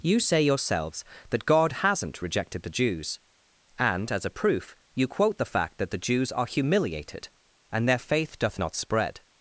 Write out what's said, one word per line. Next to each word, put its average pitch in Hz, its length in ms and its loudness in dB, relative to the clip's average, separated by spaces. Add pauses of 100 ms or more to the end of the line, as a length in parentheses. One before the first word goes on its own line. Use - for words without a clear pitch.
You 190 180 4
say 165 220 2
yourselves 117 640 0 (260)
that 113 160 -2
God 160 260 6
hasn't 127 520 -2
rejected 90 420 -4
the 85 60 -6
Jews; 87 500 -2 (580)
and, 104 340 0
as 101 140 -4
a 95 40 -2
proof, - 460 -2 (200)
you 131 120 2
quote 208 300 0
the 120 80 -2
fact 87 320 -2
that 98 140 -2
the 98 60 -4
Jews 123 340 0
are 120 140 -2
humiliated 135 840 -2 (420)
and 113 160 0
their 127 100 4
faith 156 420 -2
doth 107 200 0
not 85 180 -2
spread. - 460 -2 (200)